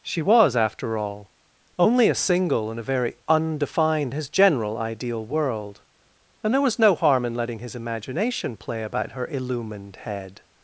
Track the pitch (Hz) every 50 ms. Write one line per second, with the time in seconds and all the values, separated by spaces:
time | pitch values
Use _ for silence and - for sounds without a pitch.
0 | _ - - 170 151 175 226 240 196 139 113 120 110 107 - - - 117 113 110
1 | 107 101 101 104 104 _ _ _ _ _ _ _ _ _ _ - 175 214 240 247
2 | 240 180 135 - - - 175 180 185 170 139 117 107 110 113 117 110 123 135 127
3 | 123 - - _ _ - 160 156 160 160 160 143 143 - - - 156 156 156 151
4 | 143 127 135 151 147 - - - 196 196 151 123 110 107 110 117 113 113 113 110
5 | 123 120 117 113 110 110 139 156 151 135 117 107 104 101 101 - _ _ _ _
6 | _ _ _ _ _ _ _ _ - 214 233 277 285 262 - - 226 208 175 -
7 | 175 151 135 127 123 120 117 117 117 117 117 104 117 120 107 123 117 117 113 113
8 | - - 127 156 214 247 233 - - 143 113 - - - 117 113 110 107 - 101
9 | 101 87 - 123 127 - 156 131 127 123 127 120 117 107 107 104 98 101 98 -
10 | - - 104 101 95 95 98 - _ _ _ _